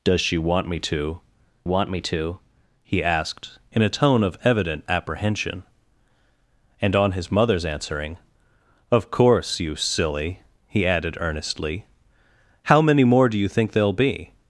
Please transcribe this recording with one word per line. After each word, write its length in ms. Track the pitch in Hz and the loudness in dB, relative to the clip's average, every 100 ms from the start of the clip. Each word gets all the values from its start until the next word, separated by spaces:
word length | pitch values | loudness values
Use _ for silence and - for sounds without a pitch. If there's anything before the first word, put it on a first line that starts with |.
"Does 160 | - 90 | 2 0
she 200 | - 85 | 0 -2
want 280 | 80 90 87 | 0 0 -2
me 120 | 82 | -8
to 420 | - 78 73 85 _ _ _ _ | -4 -4 -4 -8 _ _ _ _
want 260 | 87 92 101 | -4 -2 -2
me 120 | 92 | -6
to?" 400 | - 82 80 90 _ _ _ _ | -6 -4 -6 -8 _ _ _ _
he 180 | _ 95 | _ -2
asked, 560 | 82 80 78 - - - _ | 0 -2 -4 -12 -18 -20 _
in 80 | 120 | 0
a 80 | 107 | 0
tone 340 | - 143 123 | 2 2 4
of 140 | 98 - | 2 0
evident 400 | 127 107 85 78 - | 0 0 -2 -6 -4
apprehension; 760 | 90 - 80 104 104 - 90 - _ _ _ _ _ _ _ _ _ _ _ | -4 -4 -4 -4 -2 -6 -10 -16 _ _ _ _ _ _ _ _ _ _ _
and 120 | 104 | 0
on 180 | 98 101 | 2 2
his 200 | 90 87 | 0 0
mother's 320 | 95 117 92 | 2 2 0
answering: 540 | 82 73 - 76 76 82 _ _ _ _ _ _ _ | -2 -6 -6 -8 -8 -12 _ _ _ _ _ _ _
"Of 180 | 120 - | 0 0
course, 480 | - 123 107 - - | 2 4 4 0 -6
you 180 | 82 73 | -6 -4
silly!" 640 | - - 80 73 78 92 _ _ _ | -4 -2 -2 -2 -6 -8 _ _ _
he 180 | 107 90 | -2 0
added 300 | 87 80 - | 0 -2 -6
earnestly: 680 | 85 76 - - 78 87 - _ _ _ _ _ _ _ | -6 -6 -8 -6 -6 -8 -12 _ _ _ _ _ _ _
"How 180 | - 151 | 2 4
many 220 | 156 143 | 6 6
more 260 | 123 123 127 | 6 6 4
do 80 | 107 | 2
you 100 | 101 | 0
think 240 | - 110 | 0 0
there'll 220 | 107 104 | 0 0
be?" 400 | 95 135 85 82 _ | 0 -2 -2 -12 _